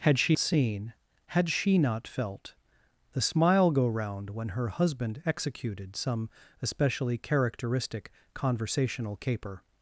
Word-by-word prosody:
Had 150 -3 +5
she 155 +6 +5
seen 115 - +1 0.4
had 175 -1 +2
she 195 +3 +4
not 115 -8 +1
felt 105 -7 -6 0.6
the 130 - -1
smile 175 - +6
go 135 -4 +3
round 100 -3 -4
when 115 +2 -6
her 120 +5 -3
husband 140 - -1
executed 115 - -4
some 115 -4 -2 0.3
especially 125 -1 0
characteristic 120 -4 -1 0.2
conversational 120 -3 -1
caper? 105 -6 -5
120 Hz, 120 wpm, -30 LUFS, 110-145 Hz, 0.6 s, smile